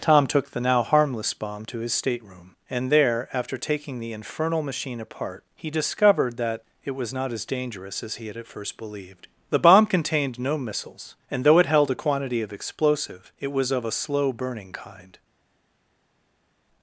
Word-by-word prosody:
Tom 150 -3 +6
took 140 0 +1
the 120 - -5
now 125 0 +4
harmless 135 -3 +2
bomb 105 0 -7
to 115 +1 -7
his 115 0 -2
stateroom, 95 -8 -4 0.2
and 130 +1 -2
there, 130 -5 +4
after 125 0 -3
taking 145 -1 -4
the 115 0 -7
infernal 155 +9 -3
machine 135 -3 -5
apart, 110 - -9
he 160 - -7
discovered 155 - +3
that 115 -1 -3 0.2
it 135 - -5
was 130 -2 -5
not 130 -1 -3
as 115 - -5
dangerous 105 -7 -5
as 110 - -6
he 115 - -11
had 110 - -9
at 115 0 -10
first 105 -2 -8
believed. 100 -4 -12 0.2
The - - +3
bomb 190 +6 +10
contained 155 - 0
no 140 +5 -1
missiles, 120 -8 -7
and 125 - -3
though 155 +4 +8
it 180 - +5
held 145 -2 +4
a - - 0
quantity 140 -5 -1
of 105 -2 -6
explosive, 140 -2 -2
it 140 0 -4
was 135 -2 0
of 130 -3 -1
a 115 - -3
slow 145 0 0
burning 115 -6 -7
kind. 95 -2 -14
125 Hz, 180 wpm, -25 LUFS, 115-145 Hz, 0.2 s, bomb